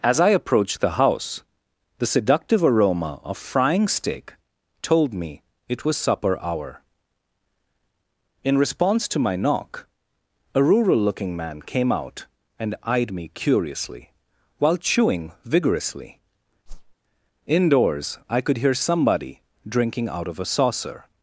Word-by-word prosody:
As 125 +5 +3
I 175 - +7
approached 170 - +2
the - - 0
house - - +1 0.6
the - - 0
seductive 160 - +2
aroma 90 - +2
of - - -7
frying 155 +11 +1
steak - - -3 0.5
told 160 -6 +2
me 85 -6 -8 0.3
it 125 +2 -5
was 155 0 +2
supper 95 -9 0
hour. 85 -1 -7 1.6
In 135 +1 +2
response 185 +10 +1
to 155 - -1
my 95 - +1
knock 90 - -2 0.7
a 135 - +5
rural 205 - +5
looking 100 -4 -2
man 80 -2 -8
came 125 - -1
out - - -5 0.3
and 110 -1 -4
eyed 120 -3 -1
me 85 -3 -8
curiously, - - -2 0.5
while 155 +4 +3
chewing 90 - +1
vigorously. - - -1 1.3
Indoors 145 - +2
I 120 +2 +1
could 140 +1 0
hear 135 +3 +2
somebody 135 - 0 0.2
drinking 115 +1 -1
out 85 -2 -6
of 85 +1 -7
a - - -5
saucer. - - -1
120 Hz, 125 wpm, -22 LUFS, 90-155 Hz, 1.6 s, I